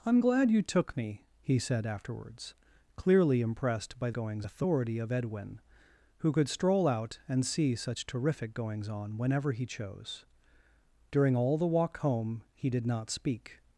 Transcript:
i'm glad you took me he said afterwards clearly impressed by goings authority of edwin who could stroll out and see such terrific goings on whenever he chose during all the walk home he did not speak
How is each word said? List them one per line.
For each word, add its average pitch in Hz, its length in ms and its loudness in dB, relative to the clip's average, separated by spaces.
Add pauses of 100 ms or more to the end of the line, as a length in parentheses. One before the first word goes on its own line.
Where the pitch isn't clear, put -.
i'm 240 160 6
glad 247 320 4
you 220 140 6
took - 320 0
me 107 300 -6 (160)
he 131 180 2
said 113 260 -2
afterwards 110 680 -10 (400)
clearly 175 460 6
impressed 113 580 -2
by 120 120 -2
goings 110 360 -6
authority 120 580 -2
of 117 140 -4
edwin 107 480 -6 (580)
who 160 140 2
could 151 160 0
stroll 185 400 2
out 117 400 -2
and 131 180 2
see 135 300 0
such - 280 -6
terrific 127 480 -2
goings 107 360 -6
on 104 280 -6
whenever 135 360 0
he 117 120 -4
chose 98 600 -10 (880)
during 139 240 4
all 131 200 2
the 170 100 0
walk 165 320 0
home 113 440 -2 (100)
he - 160 -4
did 120 160 0
not 113 260 -2
speak - 500 -6 (160)